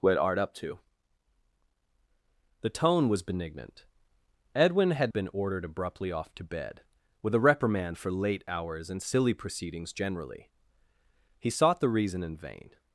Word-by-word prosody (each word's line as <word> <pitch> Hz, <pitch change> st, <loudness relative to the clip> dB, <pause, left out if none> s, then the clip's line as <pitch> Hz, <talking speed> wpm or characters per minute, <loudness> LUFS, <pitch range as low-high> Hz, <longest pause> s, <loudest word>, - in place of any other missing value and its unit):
"What -, -, +6 dB
art -, -, +2 dB
up -, -, 0 dB
to?" -, -, -9 dB, 1.8 s
The 110 Hz, -, -1 dB
tone 165 Hz, +1 st, +4 dB
was 100 Hz, -5 st, +1 dB
benignant. 85 Hz, -7 st, -8 dB, 0.7 s
Edwin 180 Hz, +6 st, +5 dB
had 135 Hz, -8 st, +1 dB
been 105 Hz, -4 st, -2 dB
ordered 95 Hz, -2 st, -2 dB
abruptly 90 Hz, +2 st, -5 dB
off 80 Hz, -1 st, -7 dB
to -, -, -11 dB
bed, -, -, -9 dB, 0.4 s
with 110 Hz, +1 st, -2 dB
a 115 Hz, -, +6 dB
reprimand 110 Hz, -, +4 dB
for 95 Hz, -, -4 dB
late 100 Hz, +2 st, -1 dB
hours 85 Hz, -1 st, -6 dB
and 95 Hz, 0 st, -6 dB
silly 125 Hz, +1 st, +3 dB
proceedings 85 Hz, -4 st, -8 dB
generally. 95 Hz, -4 st, -6 dB, 0.9 s
He 120 Hz, -, -2 dB
sought 160 Hz, +8 st, +5 dB
the 140 Hz, -, +3 dB
reason 100 Hz, -5 st, 0 dB
in 80 Hz, -1 st, -8 dB
vain. -, -, -15 dB
100 Hz, 150 wpm, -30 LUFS, 90-120 Hz, 1.8 s, What